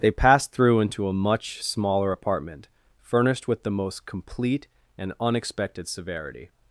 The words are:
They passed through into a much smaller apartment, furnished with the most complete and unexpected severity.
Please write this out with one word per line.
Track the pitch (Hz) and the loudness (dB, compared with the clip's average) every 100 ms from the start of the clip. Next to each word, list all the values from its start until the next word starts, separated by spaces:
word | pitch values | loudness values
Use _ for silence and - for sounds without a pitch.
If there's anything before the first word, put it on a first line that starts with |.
They | 110 | 2
passed | - 127 139 - | 4 6 6 4
through | - 123 113 | 2 4 6
into | 107 - 98 | 2 -2 -2
a | |
much | 95 98 110 - - | 0 0 0 -2 -10
smaller | - - 101 98 98 | -8 -4 0 0 0
apartment, | 92 - 90 76 78 - _ _ _ | -2 -2 -4 -6 -14 -20 _ _ _
furnished | - 120 123 131 - | 0 2 2 0 -2
with | 113 | -4
the | 110 | -2
most | 101 95 - | -2 -4 -6
complete | - 95 - - 123 143 - _ _ | -12 -12 -10 -4 -2 -2 -6 _ _
and | - 95 - | -10 -10 -2
unexpected | 117 117 - - 98 - 85 | -2 -2 -4 -6 -6 -6 -12
severity. | - 87 82 73 62 - _ _ | -10 -8 -8 -10 -14 -20 _ _